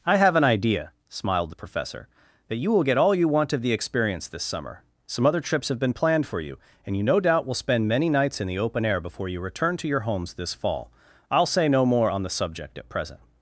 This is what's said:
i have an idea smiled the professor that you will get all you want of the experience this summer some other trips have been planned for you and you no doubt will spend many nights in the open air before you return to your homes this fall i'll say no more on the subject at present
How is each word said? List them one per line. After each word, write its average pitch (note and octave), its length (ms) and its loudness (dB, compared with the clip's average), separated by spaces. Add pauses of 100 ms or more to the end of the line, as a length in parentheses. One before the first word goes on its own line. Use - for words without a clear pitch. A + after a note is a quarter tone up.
i F#3+ 140 4
have F#3+ 180 6
an D#3+ 80 6
idea G#2+ 480 2 (180)
smiled F2 420 -2
the E2 100 -16
professor - 480 -8 (400)
that A2+ 80 -4
you D#3+ 160 -2
will F#3+ 120 4
get B2+ 140 4
all F#3 160 4
you F3 140 2
want D3+ 240 2
of C3 100 0
the A#2+ 120 2
experience G#2+ 560 -2
this - 160 -10
summer C#2+ 360 -8 (240)
some B2 200 -2
other D#3 160 2
trips - 260 -2
have B2 120 -4
been B2+ 140 0
planned D#3+ 320 0
for F2+ 140 -6
you C#2+ 180 -8 (280)
and G2 100 -4
you G2+ 80 0
no D3+ 160 2
doubt E3 260 2
will B2+ 140 -4
spend A2+ 300 0
many C#3 180 2
nights C#3 320 0
in F#2+ 80 -2
the F#2 120 -2
open A2+ 260 -2
air G2 160 0
before F2 260 -8
you F2+ 140 -4
return D#3+ 340 -4
to D#3 140 -6
your C#3 120 0
homes G2 340 -4
this F2 180 -8
fall D2+ 360 -4 (400)
i'll E3 180 2
say E3 200 2
no C3 180 4
more A#2+ 260 2
on G2 120 -2
the F#2 80 -6
subject E2 480 -6
at - 100 -16
present D#2+ 300 -8 (240)